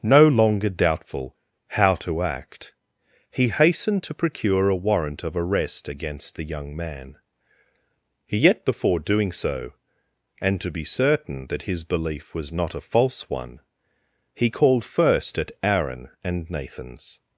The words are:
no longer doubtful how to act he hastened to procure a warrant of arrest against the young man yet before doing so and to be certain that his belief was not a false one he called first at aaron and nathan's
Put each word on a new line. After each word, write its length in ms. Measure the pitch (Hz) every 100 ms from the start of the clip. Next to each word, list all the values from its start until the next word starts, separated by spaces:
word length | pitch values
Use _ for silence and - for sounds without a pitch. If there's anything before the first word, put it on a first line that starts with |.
no 240 | 107 139 156
longer 420 | 120 110 104 101
doubtful 680 | 85 85 80 - 71 64 _ _ _ _
how 280 | - 98
to 280 | 92 - 82
act 500 | 87 67 - - - _ _ _ _ _ _
he 200 | - 123
hastened 540 | 104 160 175 - 202
to 120 | -
procure 540 | - 165 - 101 95 98
a 60 |
warrant 480 | 92 98 98 76 73
of 120 | 82
arrest 540 | 85 87 87 76 - -
against 460 | 73 78 73 -
the 100 | -
young 300 | 78 76 71
man 420 | 76 82 69 65 71 _ _ _ _ _ _ _ _ _ _ _
yet 360 | 107 156 208
before 340 | - - 104 87
doing 320 | 78 104 101
so 420 | - 78 67 62 _ _ _ _ _ _ _
and 200 | 95 95
to 100 | 92
be 140 | 80
certain 640 | 76 - 135 151 - 67 65
that 160 | 73
his 200 | - 87
belief 500 | 80 87 80 76 -
was 180 | 85 73
not 240 | 82 82
a 60 | 73
false 480 | - 113 131 - -
one 300 | 65 62 62 _ _ _ _ _ _ _
he 160 | - 120
called 360 | - 139 127
first 520 | - - 160 80 - -
at 140 | 78 -
aaron 460 | 101 98 71 64 65 _
and 260 | 90 90 82
nathan's 720 | 80 65 - 64 60 - - _